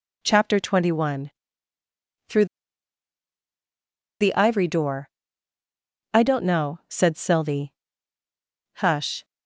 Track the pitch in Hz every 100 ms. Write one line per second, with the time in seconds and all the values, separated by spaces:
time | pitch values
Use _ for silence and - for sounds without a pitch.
0 | _ _ - 208 - 202 - 190 175 160
1 | 151 139 143 _ _ _ _ _ _ _
2 | _ _ _ 214 196 _ _ _ _ _
3 | _ _ _ _ _ _ _ _ _ _
4 | _ _ 202 - 214 220 175 165 147 135
5 | 139 _ _ _ _ _ _ _ _ _
6 | _ 220 233 262 185 170 147 165 _ -
7 | 175 160 - 165 151 143 143 _ _ _
8 | _ _ _ _ _ _ _ - 185 147
9 | - - _ _